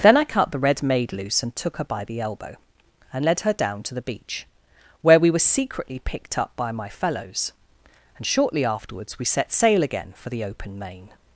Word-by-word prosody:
Then 215 Hz, +7 st, +10 dB
I 295 Hz, -, +5 dB
cut 215 Hz, -10 st, +1 dB
the 140 Hz, -, -4 dB
red 140 Hz, 0 st, +2 dB
maid 130 Hz, -4 st, 0 dB
loose 100 Hz, +2 st, 0 dB
and 120 Hz, 0 st, -6 dB
took 170 Hz, +7 st, -4 dB
her 150 Hz, -, -3 dB
by 110 Hz, -8 st, -6 dB
the 115 Hz, +2 st, -8 dB
elbow 110 Hz, -3 st, -7 dB, 0.6 s
and 130 Hz, +2 st, -3 dB
led 165 Hz, +3 st, +3 dB
her 215 Hz, 0 st, +2 dB
down 100 Hz, -, -3 dB
to 125 Hz, -, -6 dB
the 125 Hz, -, -5 dB
beach, 120 Hz, -3 st, -8 dB, 0.6 s
where 160 Hz, 0 st, +10 dB
we 170 Hz, +1 st, +6 dB
were 170 Hz, 0 st, +2 dB
secretly 210 Hz, -, +2 dB
picked -, -, -6 dB
up -, -, -2 dB
by 120 Hz, -2 st, -3 dB
my 110 Hz, -3 st, -8 dB
fellows, -, -, -3 dB, 0.6 s
and -, -, -10 dB
shortly 260 Hz, -, +2 dB
afterwards 110 Hz, -2 st, -6 dB
we -, -, -5 dB
set -, -, +1 dB
sail 215 Hz, -6 st, +5 dB
again 95 Hz, -9 st, -5 dB
for -, -, -11 dB
the 120 Hz, -3 st, -5 dB
open 100 Hz, -1 st, -10 dB
main. 95 Hz, 0 st, -13 dB
125 Hz, 210 wpm, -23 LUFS, 105-165 Hz, 0.6 s, Then